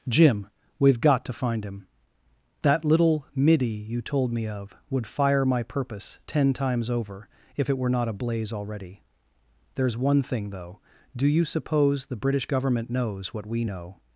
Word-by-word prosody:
Jim, 125 - +5 0.3
we've 135 -3 +6
got 140 -2 +4
to 125 - -5
find 120 -3 -2
him. 100 -1 -10 0.8
That 150 +2 +3
little 160 -1 +4
middy 130 -7 +3
you 120 +2 -3
told 130 -2 -1
me 115 -2 -2
of 100 -1 -9
would 130 -5 -2
fire 140 +1 +2
my 125 -2 +1
purpose 120 -5 -7
ten 140 -3 +2
times 125 -3 -1
over, 105 -4 -4 0.3
if 140 -2 -1
it 135 - +1
were 125 -1 -1
not 120 -2 +1
ablaze 115 0 -3
already. 100 -3 -8 0.7
There's 130 -3 0
one 140 +3 +3
thing 110 -6 -4
though, 90 0 -11 0.4
do 135 +4 +1
you 160 +4 +4
suppose 145 -3 +1
the 125 - -7
British 135 +1 0
government 130 -4 -1
knows 105 -7 -3
what 105 -1 -7
we 115 +1 -2
know?" 95 -4 -7
125 Hz, 170 wpm, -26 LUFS, 110-140 Hz, 0.8 s, we've